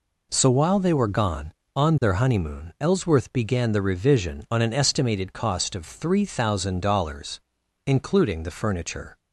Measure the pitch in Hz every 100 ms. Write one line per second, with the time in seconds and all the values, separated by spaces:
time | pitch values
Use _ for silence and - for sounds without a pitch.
0 | _ _ _ - 135 127 160 202 185 151
1 | 110 107 101 73 76 _ _ 131 151 156
2 | 110 95 131 110 80 71 85 - 147 190
3 | - 143 - 131 110 123 120 104 98 90
4 | 120 135 85 71 - 117 117 120 139 -
5 | 127 101 95 - 113 90 - 92 80 -
6 | 156 196 202 - 110 104 95 92 101 101
7 | 80 73 - - _ _ _ _ - 135
8 | - 196 139 82 82 - 110 90 87 -
9 | - - _